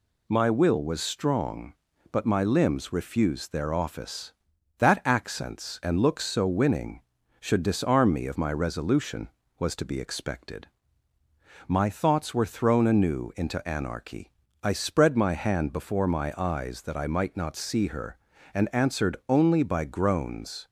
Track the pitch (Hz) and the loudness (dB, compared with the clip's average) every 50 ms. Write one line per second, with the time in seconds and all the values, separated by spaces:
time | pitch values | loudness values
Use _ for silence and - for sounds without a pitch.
0 | _ _ _ _ _ _ 104 113 113 117 110 120 175 170 113 76 73 76 82 80 | _ _ _ _ _ _ 2 4 4 4 4 4 4 4 4 2 0 -4 -4 -4
1 | - - - - - 147 139 113 78 58 55 58 58 71 - _ _ _ _ _ | -4 -8 -6 -2 0 0 0 0 -2 -4 -6 -10 -14 -16 -18 _ _ _ _ _
2 | _ _ - 117 - 117 101 98 98 104 123 170 165 92 71 67 - - - 87 | _ _ -4 -2 2 2 2 4 4 4 4 4 4 2 2 -2 -4 -4 -4 -6
3 | - - - 117 113 87 69 62 - - - 78 73 78 80 87 85 78 - - | -6 -2 0 2 2 2 0 -4 -10 -8 -6 -4 -2 -2 -2 -2 -2 -4 -6 -12
4 | 62 - - - - - _ _ _ _ _ _ _ _ _ _ 117 147 202 - | -12 -12 -12 -14 -14 -16 _ _ _ _ _ _ _ _ _ _ 4 4 4 4
5 | _ - 127 117 - - - - - - - - - - - - - 87 85 90 | _ 0 0 0 -2 -8 -10 -10 -8 -10 -10 -12 -12 -14 -12 -6 -2 0 2 2
6 | 117 151 160 - - - - 113 95 95 90 92 131 151 107 69 58 57 57 - | 2 2 0 -2 -8 -4 -2 0 0 0 2 2 2 2 0 0 -4 -10 -12 -14
7 | _ _ _ _ _ _ _ _ - - 110 98 80 101 92 - - 123 127 135 | _ _ _ _ _ _ _ _ -2 0 0 0 2 0 -2 -2 0 2 4 4
8 | 131 104 80 65 64 65 69 - 80 73 73 76 85 85 - 78 76 87 131 147 | 4 4 2 2 -2 -4 -4 -2 -2 -2 0 0 -2 -2 -2 -4 0 0 0 0
9 | - - - 55 55 - _ _ _ _ _ _ 87 82 - - - 67 69 65 | 0 -4 -10 -10 -10 -12 _ _ _ _ _ _ -4 -4 -4 -6 -8 -6 -6 -6
10 | 62 - - - - 73 64 - _ - - 50 - _ _ _ _ _ _ _ | -6 -8 -10 -8 -8 -8 -10 -10 _ -16 -16 -16 -16 _ _ _ _ _ _ _
11 | _ _ _ _ _ _ _ _ _ _ - - - - 92 95 101 104 - - | _ _ _ _ _ _ _ _ _ _ -20 -20 -4 0 2 2 2 0 -2 0
12 | - 160 151 151 - - - 120 113 - - - 117 117 117 120 117 113 113 104 | 2 2 2 2 -2 -2 0 0 0 0 -2 0 2 4 4 6 6 6 6 6
13 | 95 85 71 65 60 57 - - 87 80 - 87 - 87 78 76 67 60 58 58 | 4 4 2 -2 -4 -8 -4 -4 -4 -2 -4 -6 -4 -4 -4 -4 -4 -6 -8 -10
14 | _ - 58 55 50 _ _ _ _ _ _ _ - 104 95 - - - _ - | _ -12 -14 -14 -14 _ _ _ _ _ _ _ -2 -2 -2 -2 -4 0 _ 6
15 | 151 160 135 117 107 92 85 76 - 110 98 87 78 71 69 82 - - 107 98 | 6 6 6 4 2 2 0 0 0 0 0 2 0 0 -2 -6 -6 -4 -2 0
16 | 98 92 85 78 73 76 - - 92 90 82 71 64 62 62 - - - 73 71 | 0 2 0 0 -2 -4 -4 -4 -2 -2 -2 -2 -4 -6 -10 -10 -10 -8 -6 -4
17 | 73 73 80 90 98 90 _ 98 85 78 - - - - - 117 104 80 78 69 | -4 -2 0 -2 -2 -2 _ -6 -6 -6 -6 -8 -8 -4 0 0 0 0 -4 -8
18 | 55 57 - _ _ _ _ _ - - - 98 104 - - 123 131 131 - - | -10 -10 -14 _ _ _ _ _ -20 -8 -2 0 0 0 2 0 0 0 0 0
19 | 110 92 - - _ - 127 147 160 165 170 165 139 87 90 82 78 69 64 82 | 0 0 0 -4 _ 0 2 4 4 4 4 2 2 0 0 -2 -2 -4 -2 0
20 | 92 101 98 82 65 60 58 55 - - - - - _ | 2 2 2 2 -2 -4 -8 -10 -10 -12 -14 -16 -16 _